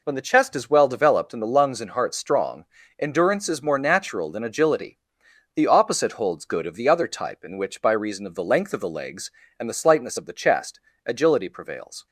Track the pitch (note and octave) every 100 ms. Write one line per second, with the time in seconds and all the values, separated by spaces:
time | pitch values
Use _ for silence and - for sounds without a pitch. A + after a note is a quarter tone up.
0 | - C3+ - B3+ C4 C#3 - D3 C#3+ B2
1 | D3 G2+ - A#2+ A2 C3+ C#3+ A2+ G#2+ B2+
2 | A#2 - - C#3 C#2 B1+ - _ _ -
3 | D3 C#3+ F3 G3+ G3+ D3+ D3 C#3 C#3+ F#3
4 | - G#2 D#2 F#2+ A2+ - D#3 C3 - _
5 | _ _ _ _ _ - D3+ E3 G#3+ E3+
6 | A#2 - G2+ E2 - F2 D#2+ E2+ B2 E3+
7 | C3 - D#2+ - D#2+ F#2+ G2 - A2+ A2
8 | G#2+ G2 G2+ F2 F2 C#3 G3+ A#2+ F#2 D#2
9 | C2+ F2 - _ _ _ A#2 - D#3+ D#3
10 | A#2+ - - - E3 E2 - _ _ _
11 | - B2 D#3+ C3 F#2 - D2+ C2+ - -
12 | _